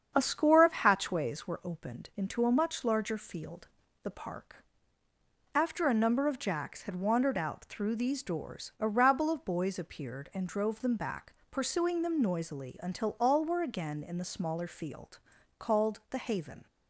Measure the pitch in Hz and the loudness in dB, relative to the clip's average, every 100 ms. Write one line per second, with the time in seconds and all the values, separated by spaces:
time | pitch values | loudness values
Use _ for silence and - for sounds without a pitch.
0 | _ 277 - - 302 320 330 - 214 196 | _ 0 0 2 6 8 8 6 4 4
1 | - 175 131 139 - 165 175 165 - 120 | 0 -2 -2 -4 -8 -8 -6 -8 -8 -10
2 | - - 196 - 240 247 330 - 240 220 | -12 -6 -4 0 2 4 2 -2 0 0
3 | 214 220 - 170 156 170 - _ _ _ | -2 -6 -8 -10 -10 -12 -18 _ _ _
4 | 196 - - - - - _ _ _ _ | -10 -8 -10 -12 -14 -20 _ _ _ _
5 | _ _ _ _ _ 285 330 - 320 220 | _ _ _ _ _ 0 0 2 2 4
6 | 226 240 294 262 208 156 135 - - 180 | 4 4 2 0 -2 -2 -6 -10 -8 -2
7 | 196 233 269 202 156 - - - 208 226 | 2 2 2 0 -4 -6 -14 -4 -4 0
8 | 247 277 - 160 - - - _ 214 208 | -2 -2 -4 -6 -6 -12 -14 _ 0 4
9 | 254 269 311 320 - 175 185 185 160 - | 4 4 0 0 -2 0 0 -2 -10 -8
10 | 135 131 143 190 180 202 214 214 254 226 | -8 -8 -8 -6 -4 -2 -2 0 -2 0
11 | 139 - - _ _ - 254 349 349 349 | -2 -6 -12 _ _ -4 -2 0 2 0
12 | 339 330 208 170 165 143 131 - 180 180 | 0 2 2 0 -4 -8 -10 -8 -8 -2
13 | 214 - 247 294 320 349 320 190 160 151 | -4 2 2 4 2 -2 -2 -4 -4 -6
14 | - 175 180 - 165 165 175 - 156 - | -6 -6 -6 -4 -4 -2 -6 -8 -10 -10
15 | - - _ - _ _ - 214 220 214 | -16 -20 _ -20 _ _ 2 4 4 -2
16 | _ 254 - 202 151 - - _ | _ -8 -2 -4 -4 -12 -18 _